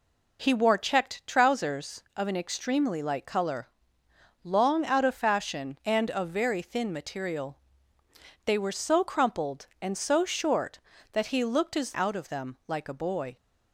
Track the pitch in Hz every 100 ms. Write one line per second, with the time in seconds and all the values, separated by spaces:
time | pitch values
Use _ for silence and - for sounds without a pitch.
0 | _ _ _ _ 269 240 226 202 - 269
1 | 254 - - 269 254 277 151 139 - -
2 | _ - 202 185 175 - - 277 277 165
3 | 147 139 - 196 170 131 - _ _ _
4 | _ _ _ _ 175 190 254 320 269 269
5 | 262 254 220 202 - 151 135 139 208 220
6 | 226 190 175 180 247 190 - 240 226 156
7 | - 196 190 156 135 143 _ _ _ _
8 | _ - - _ - 208 196 - - 320
9 | 381 - 247 - 147 139 - _ 190 196
10 | - 294 370 - 320 208 - - _ -
11 | _ 214 214 262 240 254 330 320 254 -
12 | 190 202 - 143 131 127 - 156 - 135
13 | 165 190 131 127 _ _ _